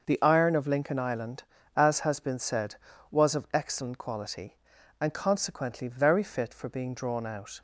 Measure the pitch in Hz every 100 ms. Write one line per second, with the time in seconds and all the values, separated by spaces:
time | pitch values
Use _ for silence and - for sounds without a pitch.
0 | - 147 151 160 170 160 139 143 143 135
1 | 127 117 113 127 - _ _ - 151 151
2 | 156 143 143 127 - 117 104 - - -
3 | - 151 151 147 - 156 - - 123 123
4 | - 110 104 - 98 _ _ _ _ _
5 | 156 - 196 202 - - 127 - 127 123
6 | 143 180 202 - 117 - 127 131 127 123
7 | 127 120 113 107 101 -